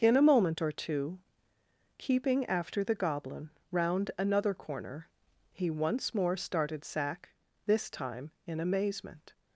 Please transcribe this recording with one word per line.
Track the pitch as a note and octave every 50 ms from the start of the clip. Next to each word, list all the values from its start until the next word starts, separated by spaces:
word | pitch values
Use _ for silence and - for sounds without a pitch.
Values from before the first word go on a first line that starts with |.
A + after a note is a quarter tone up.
In | A3 A3+ A#3+
a | C4+
moment | D4 D4+ C#4+ A#3+ F#3+ E3 E3 - E3
or | D3+
two, | D3+ - - - D#3 C#3+ C#3 D3+ F#3 F#3 _ _ _ _ _ _ _ _ _ _ _ _ _ _ _ -
keeping | - - B3+ B3+ C4 C4+ B3+ C#4 B3+
after | - F#3+ F3 E3+ - - G3+ G3+
the | - A3
goblin | - F#3+ E3 D3 D3 - C3+ C#3+ C#3 D3 D#3 _ _ _ _
round | F3+ F3 E3+ E3+ F3+ F#3+ G3+ - -
another | - G3+ G3+ G3+ G3+ G3+ G#3 F#3+
corner, | - - - C#3+ A#2+ G2 F#2+ B2+ D#3 D#3+ _ _ _ _ _ _ _ _ _ _
he | - F#3 E3
once | D#3 D3+ D#3 D#3 G#3 C4 - - -
more | G#3 F#3 F3 F#3
started | F3+ - - - E3 D3+ D3 D#3 D3 -
sack | - - D#3+ C#3+ C#3+ D#3+ - - - _ _ _ _ _ _ _
this | - G#3 A3 -
time | - - - D3 B2+ A2 A#2+ C#3 D#3 _ _ _
in | - D#3+ D#3+
amazement. | E3 F3+ F#3+ F#3+ G3+ G3+ G3 - - D2+ - D3+ _ - _ _ _ _ _